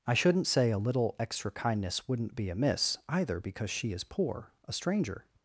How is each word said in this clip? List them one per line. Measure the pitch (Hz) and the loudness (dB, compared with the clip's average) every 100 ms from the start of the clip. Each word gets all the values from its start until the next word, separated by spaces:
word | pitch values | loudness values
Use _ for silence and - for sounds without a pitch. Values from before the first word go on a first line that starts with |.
| - | 2
I | |
shouldn't | 120 180 180 - | 4 4 4 2
say | 143 120 | 4 4
a | 101 | 2
little | 113 127 113 - | 2 2 0 0
extra | 117 - 107 | -4 -4 -6
kindness | - 117 107 95 - - | -2 0 0 -2 -4 -2
wouldn't | 123 117 | -2 -2
be | - 98 | -4 -4
amiss, | 87 139 - - - - | 2 2 2 0 -2 -2
either, | 165 143 85 | -2 0 -2
because | 98 - 107 | -4 -6 -6
she | - 117 | -4 -4
is | 87 | -4
poor, | - - 160 101 - _ - | -6 -2 -2 -2 -10 _ -10
a | |
stranger." | - - 208 123 - _ _ | -4 0 0 0 -4 _ _